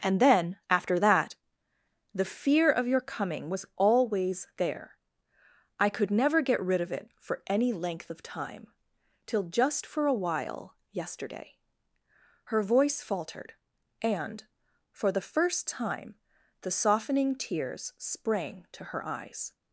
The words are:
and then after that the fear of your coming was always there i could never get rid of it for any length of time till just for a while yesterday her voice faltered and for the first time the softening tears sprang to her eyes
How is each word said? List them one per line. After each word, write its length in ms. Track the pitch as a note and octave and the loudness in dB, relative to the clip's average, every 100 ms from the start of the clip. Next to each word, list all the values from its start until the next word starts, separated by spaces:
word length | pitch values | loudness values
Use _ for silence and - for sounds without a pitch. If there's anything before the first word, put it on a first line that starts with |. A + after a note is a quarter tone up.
and 180 | G3 F#3+ | 2 6
then 380 | C#4 G3+ E3+ F#3 - | 8 6 4 -8 0
after 280 | F3+ - F3+ | 0 2 2
that 360 | G#3 F3+ D3+ - _ _ _ _ _ _ _ | 4 4 2 -10 _ _ _ _ _ _ _
the 100 | F#3 | -4
fear 460 | F#3 - C#4 D4+ D#4+ | -4 -2 2 4 4
of 160 | - B3 | 2 2
your 140 | C4 | 0
coming 480 | C4 - F#3+ D#3+ D3 | -2 -4 -4 -4 -4
was 180 | F#3 - - | -6 -8 2
always 720 | G3+ A#3+ B3 G3+ F#3 F#3 - - | 4 4 2 0 -2 -4 -10 -4
there 400 | E3+ - - _ _ _ _ _ _ _ _ - | -4 -4 -12 _ _ _ _ _ _ _ _ 0
i 80 | G#3 | 0
could 220 | G#3 G3 | 2 2
never 300 | G3+ C#4 D#4+ | 4 4 2
get 180 | C4+ A#3 | 2 0
rid 200 | F#3 F#3 | 0 0
of 100 | F3 | -2
it 180 | D#3 - _ | -6 -10 _
for 240 | - - - | -8 -8 -2
any 260 | G3+ B3 | 0 0
length 380 | G3 F3 E3 - | 0 -4 -6 -10
of 100 | - | -14
time 460 | - E3+ C#3 - - _ _ _ _ _ - | -10 -8 -8 -10 -20 _ _ _ _ _ -2
till 180 | G#3+ | -2
just 420 | F3 G3+ C4+ - - | 0 2 2 0 -6
for 200 | - D4 | -2 0
a 120 | A#3+ | 2
while 560 | F3+ D#3 - A#1 F#3 _ _ | 0 -2 -4 -8 -12 _ _
yesterday 680 | F#3 E3 - C3+ - - _ _ _ _ _ _ _ _ _ | -8 -8 -10 -10 -10 -14 _ _ _ _ _ _ _ _ _
her 180 | - A3 | -4 -2
voice 380 | G3 B3 C#4+ - | 2 4 4 -2
faltered 520 | - F#3+ D#3+ - - - _ _ _ _ | -6 -6 -6 -12 -16 -20 _ _ _ _
and 420 | A3+ F#3 D3 - _ _ _ _ _ | -2 -2 -4 -10 _ _ _ _ _
for 220 | - G3+ | -2 0
the 80 | F#3 | 0
first 480 | - D4+ F4 - - | -2 0 0 -2 -8
time 480 | - A3+ - - - _ _ _ _ | -6 -6 -6 -10 -20 _ _ _ _
the 80 | F#3 | -6
softening 640 | - G#3+ G#3+ A3 C#4 C4+ C4+ | 0 2 2 2 2 2 -2
tears 560 | - E3 B2+ - - _ | -4 -4 -4 -6 -12 _
sprang 680 | - - - G#3 D#3 F#3 - | -12 -6 -2 -2 -2 -10 -18
to 120 | - | -16
her 200 | F3+ D#3+ | -8 -8
eyes 480 | - C3+ G2 - - _ _ | -6 -8 -10 -12 -12 _ _